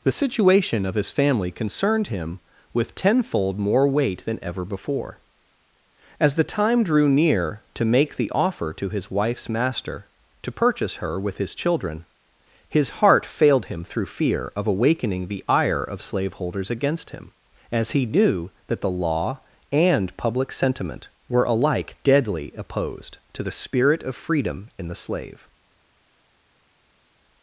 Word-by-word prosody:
The - - +3
situation 195 - +3
of 95 - -3
his 105 -2 +3
family 125 -11 +1
concerned 200 - 0
him 85 -2 -6 0.3
with 120 -1 -2
tenfold 190 - +1
more 120 +8 +3
weight 135 -9 0
than 115 0 -4
ever 90 +1 -5
before, 100 +9 -6 1.0
As 145 -2 +4
the 160 - +4
time 225 +5 +2
drew 150 -5 +4
near 110 - +2
to 115 - -1
make 130 +6 +3
the - - -2
offer 85 - -1
to 100 - -5
his 100 -4 -5
wife's 110 +5 -2
master 120 +3 -3 0.3
to - - -5
purchase - - 0
her 95 - -5
with 100 -1 -4
his 100 - -4
children, 85 - -2 0.6
his 150 -3 +2
heart 205 -1 +7
failed 140 -8 +4
him 85 0 -8
through - - -4
fear - - -1
of 105 +1 -4
awakening 105 - +1
the 100 -2 -7
ire - - +3
of - - -8
slaveholders 95 0 -4
against 145 +7 -2
him, - - -14 0.4
as 115 -1 +1
he 135 -3 +2
knew 110 - +2 0.2
that - - -3
the 95 - 0
law 90 - -2 0.3
and 150 - +3
public 125 +3 -1
sentiment 130 - -2 0.2
were 125 0 +4
alike 120 +6 +1
deadly 110 - +3
opposed - - -7
to - - -6
the - - -4
spirit 140 +5 +2
of 130 - -5
freedom 140 - -3
in 85 -3 -8
the 85 - -3
slave. - - -7
120 Hz, 150 wpm, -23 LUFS, 95-150 Hz, 1.0 s, heart